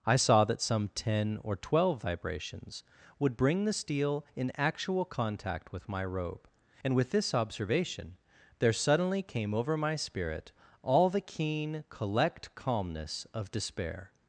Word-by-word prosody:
I - - +6
saw 110 -4 +8
that 115 +2 -2
some 110 -3 +1
ten 105 -1 0
or 105 -2 -2
twelve 160 - +2
vibrations 85 -2 -6 0.4
would 140 -5 +1
bring 150 - +3
the 215 - +2
steel 145 -4 -1
in 130 0 -2
actual 170 +5 +1
contact 105 - -4
with 95 -2 -10
my 95 -2 -3
robe, 90 -2 -6 0.3
and 130 -1 +1
with 130 -1 +3
this 205 -6 +2
observation 110 - -1 0.4
there 115 - +6
suddenly 180 - +3
came 110 - -3
over 120 +8 +1
my 155 0 0
spirit 90 - -5 0.3
all 175 +8 +6
the 200 +2 +1
keen, 155 -3 -3
collect 115 +10 -1
calmness 80 - -3
of 110 -3 -6
despair. 110 - -5
125 Hz, 145 wpm, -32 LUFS, 105-155 Hz, 0.4 s, saw